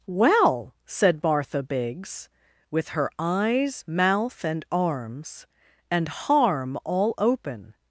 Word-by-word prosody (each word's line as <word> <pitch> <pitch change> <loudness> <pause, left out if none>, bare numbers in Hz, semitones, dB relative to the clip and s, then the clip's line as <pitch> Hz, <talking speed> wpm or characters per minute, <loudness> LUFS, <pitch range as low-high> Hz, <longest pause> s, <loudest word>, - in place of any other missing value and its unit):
"Well!" 225 - +4
said 175 -6 +2
Martha 145 -3 0
Biggs, 130 +6 -6 0.4
with 160 +1 -2
her 145 -3 -1
eyes, 220 - 0
mouth, 190 +8 +1
and 160 -1 -3
arms, 150 -6 -4 0.4
and 175 -2 0
harm 160 - +1
all 200 +5 0
open. 175 - -2
170 Hz, 105 wpm, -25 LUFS, 145-205 Hz, 0.4 s, Well